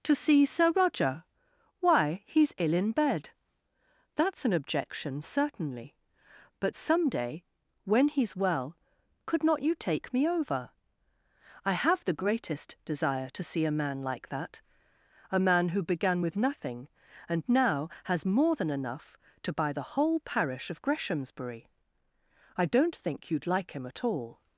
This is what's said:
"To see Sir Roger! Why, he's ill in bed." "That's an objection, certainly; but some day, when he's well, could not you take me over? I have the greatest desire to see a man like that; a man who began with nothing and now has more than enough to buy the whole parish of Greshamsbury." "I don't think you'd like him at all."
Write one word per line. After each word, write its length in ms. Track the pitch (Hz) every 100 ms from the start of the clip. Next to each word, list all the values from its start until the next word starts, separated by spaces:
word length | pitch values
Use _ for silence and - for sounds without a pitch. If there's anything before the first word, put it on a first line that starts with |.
"To 120 | -
see 320 | 285 - 285 285
Sir 240 | - 339
Roger! 540 | 359 359 - 139 160 _ _ _ _ _ _
Why, 440 | 349 285 151 175
he's 300 | _ 311 302 -
ill 160 | 160
in 180 | 170 208
bed." 400 | 226 302 175 - _ _ _ _ _ _ _ _
"That's 300 | - 359 -
an 80 | 240
objection, 680 | 180 - 147 - - 151 139
certainly; 760 | - - 294 - 151 123 131 _ _ _ _ - - _
but 160 | 190
some 320 | - - 330 320
day, 380 | 143 120 160 _ _ _ _
when 220 | - 220 285
he's 280 | 277 226
well, 400 | 185 190 151 127 - _ _ _ _ -
could 160 | 320
not 180 | 311 320
you 140 | 294
take 360 | 339 - 156 -
me 160 | 247 311
over? 440 | 349 294 135 123 _ _ _ _ _ _ _ - -
I 100 | 196
have 300 | 180 262 359
the 140 | - 156
greatest 600 | 190 226 - 147 - -
desire 460 | - 147 151 135 135
to 140 | -
see 200 | 170 165
a 140 | 156 151
man 240 | 147 135
like 280 | 135 127 -
that; 320 | 139 - - _ _ _ _ _ _ -
a 80 | 190
man 300 | 190 180 175
who 140 | 190
began 400 | 170 175 190 180
with 160 | 170 202
nothing 500 | 247 285 139 120 139 _ _ - -
and 160 | 170 -
now 400 | 247 247 143 156 -
has 200 | - 175
more 300 | 185 214 320
than 160 | 320 165
enough 480 | 139 131 135 - - _ _
to 100 | -
buy 200 | 160 147
the 260 | 143 127 -
whole 220 | 311 320
parish 500 | - 233 151 127 -
of 100 | 160
Greshamsbury." 840 | - 294 - 160 131 - 127 117 _ _ _ _ _ _ _ _ _
"I 120 | - 175
don't 280 | 240 339
think 360 | - 170 139 -
you'd 160 | 151 175
like 260 | 185 180
him 120 | 143
at 200 | 127 -
all." 340 | 247 170 117 117 _